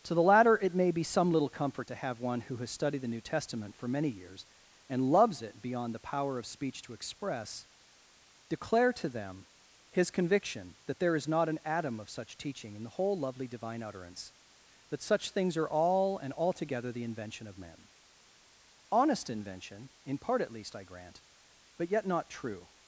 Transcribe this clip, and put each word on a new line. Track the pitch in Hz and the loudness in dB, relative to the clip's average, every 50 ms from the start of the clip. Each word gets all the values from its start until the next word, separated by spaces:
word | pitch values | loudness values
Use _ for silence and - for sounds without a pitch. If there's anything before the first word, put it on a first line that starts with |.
| - | -2
To | - 170 | 2 4
the | 165 | 6
latter | 170 185 202 214 233 233 220 208 | 8 10 10 10 10 10 8 6
it | 202 180 170 | 4 2 4
may | 185 180 175 | 4 4 4
be | 165 170 160 | 4 2 -2
some | - - 196 175 180 | 2 4 4 4 6
little | 165 160 147 131 | 6 4 4 2
comfort | - - 147 139 - - 120 | 0 -2 -2 -2 -2 -4 -6
to | - 123 | -6 -8
have | - - 131 123 113 | -6 -4 -6 -4 -4
one | 123 123 123 120 | -4 -2 -2 -4
who | 113 - 135 | -4 -6 -6
has | 113 123 - | -6 -6 -8
studied | - - 160 147 147 139 | -4 -2 -2 -2 -2 -2
the | 127 117 | -4 -4
New | 117 113 | -6 -6
Testament | - - - 156 - - - 117 104 101 - | -6 -4 -4 -4 -2 -4 -6 -8 -8 -8 -10
for | - - 120 | -8 -6 -4
many | 127 143 156 147 | -2 0 -2 -2
years | 110 95 90 90 95 95 - - - - - - - - - - | -4 -6 -14 -16 -16 -18 -18 -20 -20 -20 -20 -20 -20 -20 -10 -4
and | 135 123 131 131 | -2 0 2 6
loves | 151 190 233 233 180 - | 6 6 6 6 4 -6
it | 113 104 - - | -10 -12 -12 -8
beyond | - 123 123 123 120 117 | -8 -6 -4 -4 -4 -6
the | 113 113 | -6 -8
power | - - - 143 139 139 131 123 | -8 -6 -4 -2 -2 -2 -4 -6
of | 113 | -6
speech | - - - 139 131 - - | -8 -8 -6 -6 -6 -6 -8
to | - - | -14 -14
express, | 117 - - - - - 208 196 151 120 107 - - - - - - - - - - - - - - - - - - - - - | -14 -12 -12 -12 -10 -6 -6 -4 -4 -4 -6 -8 -12 -12 -14 -18 -20 -20 -20 -20 -20 -20 -20 -20 -20 -20 -20 -20 -20 -20 -6 -6
declare | 165 - - - 226 233 247 247 | -6 -4 0 2 4 6 6 4
to | 240 - - 147 | 2 0 -6 -4
them | 120 113 101 95 92 95 - - - - - - - - - - | -4 -6 -8 -8 -10 -14 -16 -20 -20 -20 -20 -20 -20 -20 -20 -2
his | - 185 180 - | 2 2 2 4
conviction | - - 180 165 196 202 - - - 110 92 90 90 - - | 2 0 4 4 4 2 2 -2 -8 -8 -10 -12 -16 -12 -8
that | - 135 - | -8 -2 0
there | 185 175 165 | 2 2 2
is | 151 139 | 2 0
not | 151 156 165 165 156 | 2 2 2 2 2
an | 156 156 - | 0 -4 -2
atom | 156 156 170 160 139 117 107 | -2 -2 0 0 -2 -4 -6
of | 104 - | -8 -10
such | - - 117 - - | -10 -10 -10 -10 -12
teaching | - - 147 135 - - 107 104 | -8 -8 -8 -8 -8 -12 -12 -10
in | 104 113 | -10 -10
the | 117 | -8
whole | - - 185 196 202 180 | -4 -2 0 0 0 0
lovely, | 139 131 127 131 131 120 | -2 -4 -4 -6 -8 -8
divine | 123 113 - 113 113 117 | -8 -8 -8 -8 -8 -6
utterance; | 113 107 98 95 90 87 90 - - - - - - - - - - - - - - - | -8 -10 -10 -10 -14 -14 -14 -14 -16 -16 -18 -20 -20 -20 -20 -20 -20 -20 -20 -20 -10 -8
that | 151 - | -8 -8
such | - - 214 202 - - | 0 0 0 0 0 -4
things | - 202 185 185 151 | -2 0 0 2 2
are | 160 156 - | 0 -2 0
all | 156 151 165 175 185 190 190 196 196 | 2 2 4 4 4 4 2 2 0
and | - - 165 - | -4 -6 -8 -2
altogether | - 165 180 175 - 165 147 143 120 117 123 | 0 0 0 0 -2 -4 -4 -4 -4 -4 -4
the | 117 123 | -6 -6
invention | 117 113 110 110 107 107 - - 117 | -6 -6 -6 -6 -8 -10 -10 -12 -14
of | 104 95 92 | -14 -14 -14
men | 90 82 80 - - - - - - - - - - - - - - - - - - - - - - - | -16 -16 -16 -20 -20 -20 -20 -20 -20 -20 -20 -20 -20 -20 -20 -20 -20 -20 -20 -20 -20 -20 -20 -20 -6 0
honest | 190 226 269 320 247 - - - | 4 4 4 4 2 0 -2 -6
invention, | 117 107 104 101 92 92 - - 101 98 131 131 - - - | -6 -6 -6 -8 -10 -12 -14 -14 -14 -16 -16 -18 -20 -16 -6
in | 139 135 | -6 -6
part | 143 - - 254 247 | -4 -2 -2 0 0
at | 170 107 | 0 -4
least, | 113 110 101 - - | -6 -12 -12 -12 -12
I | 107 | -14
grant, | 95 92 92 90 90 90 - - - - - - - - - - - - - | -14 -14 -16 -16 -16 -16 -20 -20 -20 -20 -20 -20 -20 -20 -20 -20 -20 -20 -6
but | - 175 170 | -6 -2 0
yet | 196 220 - | 0 0 2
not | 190 180 165 - - | 2 0 0 -2 -4
true. | - - - 123 101 87 85 - - - - | -12 -8 -6 -6 -6 -8 -12 -18 -20 -20 -20